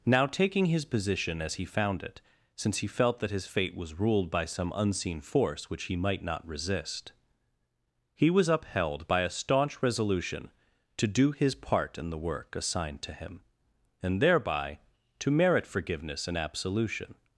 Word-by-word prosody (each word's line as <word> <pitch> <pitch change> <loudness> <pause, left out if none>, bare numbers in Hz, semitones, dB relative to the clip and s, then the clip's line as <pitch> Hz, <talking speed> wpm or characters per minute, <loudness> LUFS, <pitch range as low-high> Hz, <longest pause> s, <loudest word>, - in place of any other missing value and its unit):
Now, 125 +2 +7
taking 190 +7 +2
his 165 -3 +2
position 100 - -1
as 80 - -3
he 95 - -5
found 100 +1 -1
it, - - -11 0.3
since 105 -2 -1
he 105 - -3
felt 120 +4 +2
that 110 -2 -3
his 100 -2 -4
fate 95 -3 -1
was 80 -2 -10
ruled 100 -5 +2
by 85 -1 +1
some 85 +1 -4
unseen 95 -5 -1
force 70 - 0
which - - -6
he - - -3
might 95 +1 -1
not 80 -1 -5
resist, 80 +1 -4 1.0
he 150 - +6
was 185 0 +5
upheld 80 - 0
by 90 -1 +4
a 90 - +1
staunch 135 - +1
resolution 110 -8 0 0.5
to 115 - +2
do 130 +7 +4
his 140 -2 +1
part - - -1
in 85 - -6
the 80 - -6
work 80 +1 -6
assigned 75 -6 -2
to - - -7
him - - -13 0.6
and 95 +1 0
thereby 70 0 +3 0.4
to - - 0
merit 170 +5 +5
forgiveness 75 +1 -4
and 85 - -3
absolution. 95 +7 -2
95 Hz, 170 wpm, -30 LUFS, 85-120 Hz, 1.0 s, Now